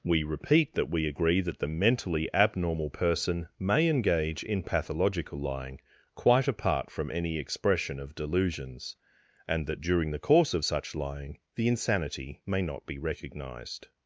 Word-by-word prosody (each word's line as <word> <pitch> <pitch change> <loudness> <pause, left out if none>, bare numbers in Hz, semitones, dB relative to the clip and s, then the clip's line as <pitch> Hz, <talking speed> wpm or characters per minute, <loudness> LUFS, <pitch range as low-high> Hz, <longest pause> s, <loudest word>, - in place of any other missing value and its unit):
We 85 -2 +2
repeat 135 - +2
that - - 0
we 80 -2 0
agree 85 +4 +2
that 85 -3 -5
the - - -1
mentally 85 -1 +1
abnormal 85 -7 +2
person 85 +2 0
may 105 - +3
engage 85 - +1
in 100 -4 -2
pathological 70 - -1
lying 65 -1 -5 0.4
quite 125 +3 +5
apart 110 -6 0
from - - -5
any 85 -1 -2
expression 70 -1 0
of 70 +2 -10
delusions, 75 -5 -3 0.5
and 80 -2 -1
that - - -4
during 85 -3 +1
the 75 - -3
course 155 - +5
of 75 - +1
such - - -1
lying 70 -1 -6 0.2
the 115 0 +1
insanity 85 - -1
may 95 -1 0
not 75 -6 -5
be 70 - -7
recognized. 70 -5 -7
80 Hz, 155 wpm, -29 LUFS, 75-95 Hz, 0.5 s, quite